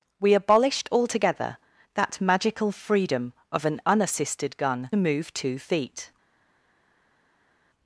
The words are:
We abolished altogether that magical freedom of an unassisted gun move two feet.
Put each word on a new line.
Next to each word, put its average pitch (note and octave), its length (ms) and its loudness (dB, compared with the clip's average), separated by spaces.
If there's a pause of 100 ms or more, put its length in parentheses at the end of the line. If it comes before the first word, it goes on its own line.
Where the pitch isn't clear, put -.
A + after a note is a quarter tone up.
(180)
We G3+ 140 4
abolished G#3+ 580 4
altogether G3+ 680 0 (340)
that - 260 -2
magical G3 520 0
freedom D3 640 -2 (180)
of C#3 140 -2
an D3+ 200 -2
unassisted E3+ 680 -2
gun B2+ 400 -4
move E3 380 -2
two C3 240 -6
feet. - 540 -6 (1700)